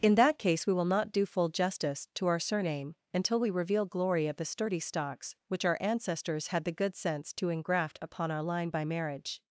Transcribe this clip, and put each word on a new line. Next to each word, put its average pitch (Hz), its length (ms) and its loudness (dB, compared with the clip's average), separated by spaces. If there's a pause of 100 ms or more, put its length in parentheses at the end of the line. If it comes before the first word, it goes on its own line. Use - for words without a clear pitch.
In 208 140 6
that 269 240 6
case 165 280 2
we 202 60 2
will 175 140 2
not 202 260 2
do 202 140 2
full 170 240 0
justice 160 640 -2
to 185 120 -2
our 170 120 2
surname 156 560 -2 (180)
until 185 240 2
we 226 120 2
reveal 185 360 0
glory 180 420 2
of 147 100 -4
the 160 80 -4
sturdy 196 340 -2
stocks 143 560 -6 (140)
which 185 160 -2
our 170 160 4
ancestors 175 680 -2
had 165 160 -2
the 170 80 -2
good 190 240 -2
sense 151 380 -4
to 180 160 -2
engraft 165 520 -2
upon 165 300 -4
our 151 100 -2
line 170 280 -2
by 156 160 -2
marriage. 156 580 -4 (140)